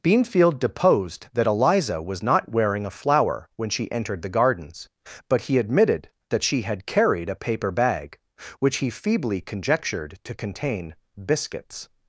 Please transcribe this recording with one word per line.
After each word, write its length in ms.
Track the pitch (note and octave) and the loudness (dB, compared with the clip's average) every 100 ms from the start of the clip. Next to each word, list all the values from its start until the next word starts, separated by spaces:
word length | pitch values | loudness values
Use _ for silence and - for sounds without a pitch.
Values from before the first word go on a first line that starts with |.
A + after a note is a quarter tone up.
Beanfield 540 | E3 A3+ A#3+ F#3 E3+ C3+ | 6 4 4 4 4 4
deposed 680 | B2 - F#3 B2+ F2+ - - | -2 4 4 4 0 -10 -6
that 120 | A#2 G#2+ | 0 2
Eliza 560 | G#2 C3+ G3 A#2+ D#2+ | 4 4 2 0 -4
was 200 | E2 F#2+ | -4 -4
not 280 | G#2+ E3 - | 2 0 2
wearing 360 | A2+ G#2+ G2+ G2+ | 0 2 0 -4
a 40 | |
flower 600 | - - D3 G#2 A#1 - - | -4 0 2 2 -2 -8 -8
when 100 | A2 | -6
she 220 | - A2+ | -4 -4
entered 300 | A#2 A2 F#2 | -4 -4 -6
the 80 | F#2+ | -2
Gardens, 580 | A2 B2+ G2+ D2 - - _ - - _ | 2 2 0 -8 -16 -20 _ -20 -20 _
but 140 | B2 | -2
he 160 | - C3 | 2 0
admitted 500 | G#2 C#3+ G#3 E2+ - _ _ | 2 2 4 2 -4 _ _
that 120 | A2 | -2
she 200 | - C#3 | 0 -2
had 240 | G#2 G2+ - | -4 -6 -2
carried 420 | - A3 F#2 E2+ | 2 2 0 -4
a 80 | G2 | -6
paper 340 | - A2+ G2+ | -4 -2 -2
bag, 480 | F#2 B2 E2+ D2 - _ _ - - | 0 0 0 -8 -18 _ _ -20 -2
which 180 | C3+ - | -2 0
he 120 | C3 | -4
feebly 520 | - G#3 A3 B2+ F#2+ | -4 -2 0 0 -4
conjectured 760 | - G#2 F#2 D#3 - F#2 D2+ - | -4 -6 -2 -2 -2 -6 -8 -12
to 100 | - | -12
contain 640 | G#2+ G#2 - C#3+ G#2 E2 - _ - F#2+ | -8 -8 -4 -4 -4 -8 -14 _ -12 -2
biscuits. 640 | D3 - - _ - - _ | -2 -2 -10 _ -18 -18 _